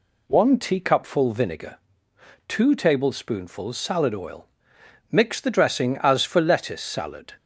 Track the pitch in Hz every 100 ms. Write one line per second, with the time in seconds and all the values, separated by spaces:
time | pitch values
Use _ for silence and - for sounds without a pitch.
0 | _ _ _ 143 233 269 - 185 180 151
1 | - 143 127 107 107 80 - - _ _
2 | _ _ - _ - - 262 285 170 139
3 | 135 - - 107 90 - 98 123 - 180
4 | 139 104 82 78 _ _ _ _ - _
5 | _ 170 233 - 262 202 143 - 123 135
6 | 143 131 - 180 165 160 - - - -
7 | 78 71 - -